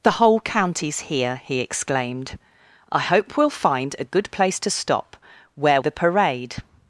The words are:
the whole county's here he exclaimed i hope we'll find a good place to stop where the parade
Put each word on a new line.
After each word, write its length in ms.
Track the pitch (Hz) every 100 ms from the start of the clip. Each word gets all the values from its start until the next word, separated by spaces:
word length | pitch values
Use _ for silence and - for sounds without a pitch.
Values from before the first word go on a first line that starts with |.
the 140 | 220 -
whole 220 | 233 220
county's 720 | - 220 180 170 151 - -
here 320 | 143 123 131
he 140 | - 131
exclaimed 800 | 120 - - 135 123 127 131 - _ _ _ _ _
i 60 | -
hope 400 | - 185 - -
we'll 140 | 294
find 440 | - 175 131 135 -
a 60 |
good 260 | 131 185 208
place 280 | - 190 -
to 100 | -
stop 440 | - - 131 - - _ - _
where 260 | - 147 139
the 140 | 147
parade 640 | - 175 185 180 123 123 - - _